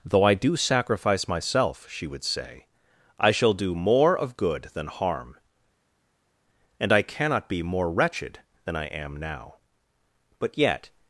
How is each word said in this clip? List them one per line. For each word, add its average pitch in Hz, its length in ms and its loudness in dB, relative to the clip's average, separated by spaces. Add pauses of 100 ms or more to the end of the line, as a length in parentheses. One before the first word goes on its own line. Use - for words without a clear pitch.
"Though 98 200 4
I 101 100 6
do 131 220 2
sacrifice 113 720 0
myself," 90 600 -2
she - 200 -10
would 69 160 -10
say, - 420 -8 (540)
"I 107 100 6
shall 110 240 4
do 95 220 -2
more 127 420 4
of 131 180 -6
good 78 380 -2
than 76 140 -8
harm, 69 520 -6 (1400)
and 107 140 2
I 104 100 6
cannot 143 460 -2
be 85 160 -2
more 87 280 0
wretched 123 460 -2 (280)
than 82 100 -6
I 76 120 -6
am 73 280 -10
now." - 400 -10 (840)
But - 200 -6
yet 117 320 0 (200)